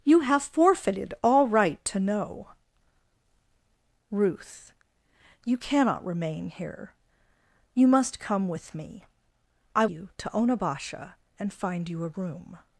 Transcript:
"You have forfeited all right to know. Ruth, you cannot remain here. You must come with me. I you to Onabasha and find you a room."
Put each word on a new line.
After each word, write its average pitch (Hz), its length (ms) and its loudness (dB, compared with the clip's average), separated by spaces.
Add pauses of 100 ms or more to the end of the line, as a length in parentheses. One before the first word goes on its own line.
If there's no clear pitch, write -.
"You 320 180 6
have 285 200 2
forfeited 262 720 2 (100)
all 262 240 6
right 214 380 2
to - 140 -4
know. 196 500 -4 (1600)
Ruth, - 640 -2 (760)
you 247 120 0
cannot 262 460 0
remain 170 440 -6
here. - 480 -12 (800)
You 254 120 6
must 262 320 2
come 202 280 -2
with 160 260 -8
me. 160 320 -14 (680)
I 220 140 4
you 175 200 -10 (100)
to - 100 -10
Onabasha 208 840 -4 (220)
and 202 160 -6
find 175 360 -6
you 165 160 -6
a 165 40 -8
room." 180 500 -10 (200)